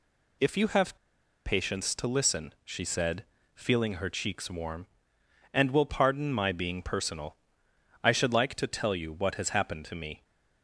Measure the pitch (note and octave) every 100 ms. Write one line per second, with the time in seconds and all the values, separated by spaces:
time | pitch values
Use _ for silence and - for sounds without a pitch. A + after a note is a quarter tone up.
0 | _ _ _ _ C#3 - G#3 G3+ F#3 -
1 | _ _ _ _ - G2 - G2 - -
2 | A#2+ C3 C3+ E2 D#2 _ - - F2+ -
3 | E2+ E2+ - _ _ - - A#2+ A2+ F2
4 | F#2 - G#2+ - - F2 E2 D#2+ G2 _
5 | _ _ _ _ _ C3+ C3+ C#3+ C#3 -
6 | C3 C#3 D3 A#2+ G2 F2 F2 F2+ - G2
7 | - D#2+ D2+ - _ _ _ _ _ _
8 | A#2 A#2+ C3 A#2 C3+ - B2 - A2+ F#2
9 | D#2+ D#2 F#2+ - F#2+ G#2 - D#2+ D2+ E2+
10 | D#2+ - _ _ _ _